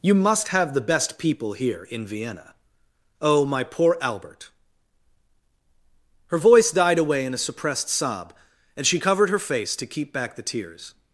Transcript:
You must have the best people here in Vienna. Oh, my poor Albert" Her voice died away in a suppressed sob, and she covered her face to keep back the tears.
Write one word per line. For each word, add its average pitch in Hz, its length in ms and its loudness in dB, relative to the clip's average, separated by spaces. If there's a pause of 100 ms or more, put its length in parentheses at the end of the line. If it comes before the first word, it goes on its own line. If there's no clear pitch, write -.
You 202 140 4
must 202 320 2
have 180 260 0
the 139 80 2
best 151 380 -2
people 117 340 -4
here 98 360 -4
in 113 180 -8
Vienna. 107 480 -10 (680)
Oh, 147 240 4
my 135 180 -2
poor 170 380 2
Albert" 117 480 -8 (1800)
Her 170 120 -2
voice 220 320 8
died 175 260 4
away 147 280 0
in 127 80 -6
a 123 40 -6
suppressed - 520 -6
sob, 104 440 -4 (420)
and 139 120 -4
she 175 120 0
covered 196 320 2
her 202 100 -2
face - 360 -4
to 123 100 -10
keep 143 280 -10
back 123 220 -6
the 117 60 -14
tears. 85 520 -10 (200)